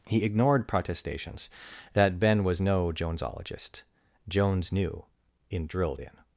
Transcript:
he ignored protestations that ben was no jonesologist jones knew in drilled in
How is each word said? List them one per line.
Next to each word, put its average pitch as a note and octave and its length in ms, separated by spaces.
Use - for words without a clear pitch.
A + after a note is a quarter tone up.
he A2 180
ignored A2+ 440
protestations - 800
that G2 260
ben G#2+ 240
was F#2 180
no F#2+ 320
jonesologist - 880
jones F#2+ 440
knew F#2 340
in E2+ 160
drilled D2 360
in - 180